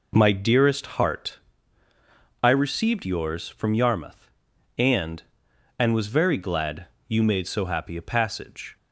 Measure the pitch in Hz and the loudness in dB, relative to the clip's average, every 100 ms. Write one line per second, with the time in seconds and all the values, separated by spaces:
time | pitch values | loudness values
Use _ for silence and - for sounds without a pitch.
0 | _ 110 107 98 104 123 139 139 - - | _ 4 4 4 2 4 4 0 -8 -2
1 | 85 73 - - _ _ _ _ _ _ | -2 -2 -10 -16 _ _ _ _ _ _
2 | _ _ _ _ 123 139 139 - 226 226 | _ _ _ _ 2 4 0 -2 -2 -2
3 | 95 87 80 82 - - 107 110 123 101 | -4 -2 -2 -4 -10 -6 -2 2 2 0
4 | 73 - _ _ _ _ _ - 127 113 | -6 -18 _ _ _ _ _ 0 2 2
5 | 80 82 _ _ _ _ _ - 120 113 | -2 -8 _ _ _ _ _ 0 2 2
6 | 104 131 185 123 92 82 78 80 90 _ | 0 0 0 -2 -2 -2 -4 -8 -16 _
7 | _ 110 110 98 90 - 90 82 82 85 | _ 0 2 0 -2 -4 -2 -4 -6 -10
8 | - 120 110 - - - - - _ | -4 -2 -2 -6 -14 -16 -18 -20 _